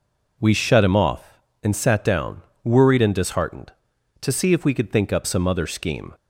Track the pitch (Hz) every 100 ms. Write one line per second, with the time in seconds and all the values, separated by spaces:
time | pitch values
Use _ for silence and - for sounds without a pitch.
0 | _ _ _ _ 110 104 - 120 98 101
1 | 82 60 - _ _ _ 107 101 131 104
2 | - 87 58 50 _ _ 120 120 131 127
3 | 107 95 90 - 82 - - _ _ _
4 | _ _ - 131 185 170 151 131 110 113
5 | 98 90 - 95 90 90 78 - 85 65
6 | 50 -